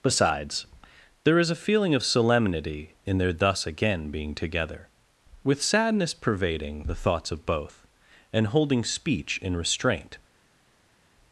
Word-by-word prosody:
Besides, 70 0 +2 0.6
there 155 +3 +6
is 170 0 +4
a - - 0
feeling 195 +1 +2
of 130 -6 +2
solemnity 85 -12 +2
in 95 -1 0
their 90 0 +1
thus 95 +2 +2
again 80 -1 -1
being 75 0 -7
together, 80 0 -5 0.6
with 140 +1 +1
sadness 210 -6 +3
pervading 80 - -3
the - - -5
thoughts - - -1
of - - -8
both, - - -5 0.5
and 110 0 +2
holding 135 0 +2
speech - - -2
in 90 -2 -3
restraint. 85 -1 0
100 Hz, 135 wpm, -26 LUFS, -, 0.6 s, there